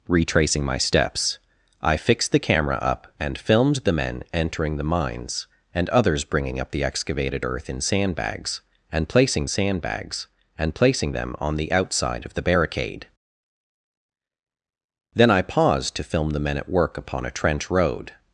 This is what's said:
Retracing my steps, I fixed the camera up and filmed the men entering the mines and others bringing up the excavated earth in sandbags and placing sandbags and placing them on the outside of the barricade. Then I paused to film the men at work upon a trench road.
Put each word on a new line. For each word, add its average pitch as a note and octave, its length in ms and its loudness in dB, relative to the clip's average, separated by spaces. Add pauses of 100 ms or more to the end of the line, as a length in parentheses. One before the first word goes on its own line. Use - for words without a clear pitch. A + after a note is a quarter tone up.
Retracing D#2+ 580 4
my C2 120 -2
steps, - 600 0 (440)
I D#2 140 2
fixed - 360 0
the D3+ 80 4
camera D2 380 0
up - 300 -2 (120)
and C#2+ 180 -4
filmed C3 400 2
the G2 160 0
men B1+ 300 -2 (100)
entering D#2+ 440 -2
the C#2+ 60 -4
mines C#2 640 -4 (260)
and F2 160 0
others E2+ 360 2
bringing C2 340 -2
up B1+ 120 -6
the C#2+ 120 -2
excavated C2+ 640 -2
earth B1+ 260 -6
in C2 120 -6
sandbags F#2+ 800 -2 (300)
and D#2+ 180 0
placing B2 380 2
sandbags F#2 800 -4 (300)
and D#2+ 180 -2
placing B2 380 2
them B1 280 -4
on D2+ 160 -2
the D#2 160 -2
outside C#2 540 -2
of - 80 -14
the - 80 -4
barricade. D#2+ 640 0 (2000)
Then A#2 160 6
I F#2+ 120 4
paused F2+ 540 2
to - 80 -6
film D#2 260 0
the D2 100 -2
men C#2+ 180 -2
at - 100 -8
work E2 280 2
upon C2 280 -6
a A#1+ 60 -6
trench D2+ 400 -2
road. D#2+ 420 0 (200)